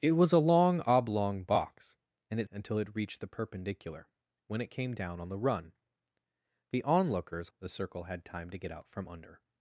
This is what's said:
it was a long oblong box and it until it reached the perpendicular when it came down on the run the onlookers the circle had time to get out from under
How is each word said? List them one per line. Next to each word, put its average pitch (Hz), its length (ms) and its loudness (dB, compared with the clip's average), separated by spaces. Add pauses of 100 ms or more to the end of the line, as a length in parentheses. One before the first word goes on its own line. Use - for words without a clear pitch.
it 160 120 4
was 170 200 6
a 170 60 8
long 170 480 6
oblong 104 560 2
box - 520 -2 (360)
and 110 80 -2
it 101 120 -6
until 101 260 -4
it 104 160 -4
reached 107 280 -6
the 104 40 -8
perpendicular 92 800 -8 (380)
when 110 160 -6
it - 80 -8
came 127 240 -6
down 87 300 -6
on 87 80 -10
the 98 80 -6
run 101 340 -2 (1000)
the 123 120 -2
onlookers 120 720 -2
the 92 100 -10
circle 90 360 -8
had 90 200 -10
time 87 280 -12
to 92 80 -12
get 92 100 -8
out 80 180 -12
from 92 200 -8
under 82 340 -18 (180)